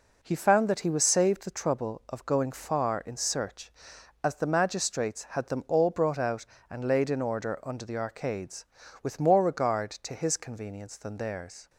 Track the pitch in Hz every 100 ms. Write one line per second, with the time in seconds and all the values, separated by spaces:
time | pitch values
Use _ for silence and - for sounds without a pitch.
0 | _ _ - 170 - 202 220 190 170 156
1 | - 180 185 196 - - 160 131 113 110
2 | - 127 - 139 131 - - 151 120 110
3 | - 123 - 143 101 - - _ - -
4 | - _ 147 - 151 165 185 190 - -
5 | 113 - - 143 123 131 - 160 170 175
6 | 156 143 120 113 - - _ 120 127 135
7 | 139 135 123 113 113 104 131 127 113 113
8 | 113 - 131 101 92 - - _ - -
9 | 135 - 151 190 185 147 123 110 107 -
10 | - 120 160 - - 110 107 101 101 -
11 | 107 104 113 95 87 - -